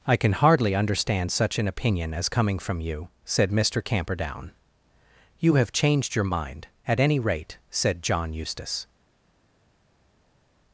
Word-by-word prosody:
"I 125 -2 +5
can 110 - +2
hardly 135 -3 +5
understand 100 -2 0
such 110 0 +1
an 110 - 0
opinion 95 -5 -2
as 85 +2 -1
coming 105 -2 0
from 85 0 -5
you," 80 -2 -7
said 100 -1 +1
Mister 105 -2 +1
Camperdown. - - -4 0.9
"You 165 -2 +4
have 125 -4 +3
changed 145 -3 +2
your 105 -3 +1
mind, 85 -7 -5 0.2
at 115 - +1
any 145 +1 +4
rate," 100 -10 -4
said 85 - 0
John 85 -1 -1
Eustace. 80 0 -6
100 Hz, 140 wpm, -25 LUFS, 85-120 Hz, 0.9 s, I